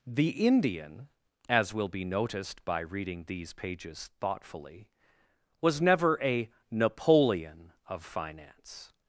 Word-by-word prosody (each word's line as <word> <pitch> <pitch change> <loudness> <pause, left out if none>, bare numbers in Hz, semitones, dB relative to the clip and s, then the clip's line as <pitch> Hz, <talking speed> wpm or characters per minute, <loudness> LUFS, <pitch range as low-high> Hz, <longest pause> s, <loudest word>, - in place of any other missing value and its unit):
The 150 - +1
Indian, 125 - +1 0.4
as 115 -4 +3
will 105 -2 -2
be 95 0 -7
noticed 100 +1 -4
by - - -2
reading 90 0 -8
these 85 -1 -9
pages 90 -4 -10
thoughtfully, - - -8 0.7
was 165 -1 +2
never 175 -3 +5
a 120 -4 0 0.2
Napoleon 110 - +3
of - - -10
finance. 75 -2 -12
100 Hz, 110 wpm, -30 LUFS, 85-135 Hz, 0.7 s, never